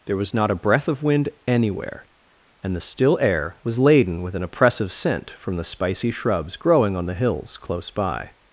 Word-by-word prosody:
There 100 - -2
was 100 +1 -2
not 105 -2 +2
a - - 0
breath 105 +11 +2
of 150 -3 -2
wind 145 -1 +2 0.2
anywhere, 115 -6 -1 0.6
and 95 -1 -3
the 85 - -6
still 85 - +2
air - - 0
was 115 +1 -3
laden 130 - +5
with 90 +1 -7
an 90 - -4
oppressive 110 +1 +2
scent - - -1
from 95 -2 -7
the 85 - -6
spicy 95 +6 -1
shrubs 90 -7 -3
growing 135 - +3
on 85 -1 -4
the 90 - -5
hills 125 0 -2
close - - -7
by. - - -4
105 Hz, 195 wpm, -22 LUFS, 90-125 Hz, 0.6 s, laden